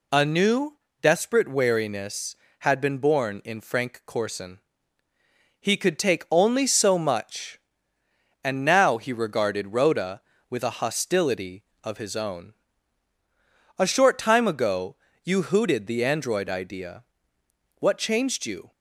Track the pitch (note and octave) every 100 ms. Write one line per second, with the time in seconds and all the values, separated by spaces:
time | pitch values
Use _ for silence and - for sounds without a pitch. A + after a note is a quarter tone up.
0 | _ C#3+ D3 E3 G3+ A#3+ D4 _ _ _
1 | D3+ D#3+ - A#3 F#3 C3+ B2 A2+ G#2+ G2+
2 | G2+ - - - _ _ C#3+ C3+ C#3 C#3
3 | C#3+ D3+ A2+ G2+ A2+ A2 - B2+ B2 -
4 | - B2 A2 - F2+ F#2+ _ _ _ _
5 | _ _ _ _ _ _ - G3+ F#3+ D#3
6 | G3+ E3 - E3 G#3+ B3+ C4 - G#3 F#3
7 | D#3 A2+ - - - - _ _ _ _
8 | _ _ _ _ C3+ C3+ C#3 F#3 F3+ A2+
9 | C#3 A2+ A2+ A2 G#2 G2+ G2 A2+ D3+ B2+
10 | F#2 G2+ _ _ _ B2 A#2+ - A#2 -
11 | - F#3 D#3 A2 F#2+ F#2+ _ _ A2+ G#2
12 | G#2 A2 G#2+ F2+ G2+ _ _ _ _ _
13 | _ _ _ _ _ _ _ - F#3 -
14 | C4 - A3 A#3 A3+ C#3 A2+ F#2 F#2 _
15 | _ _ - F#3+ C3 G3 A3+ B2 G2+ A#2
16 | B2 D#3 B2+ G#2 G2 F#2 F#2 F#2+ F2 F#2+
17 | _ _ _ _ _ _ _ _ E3 G3
18 | - A3 C4 - A#2+ F2 - _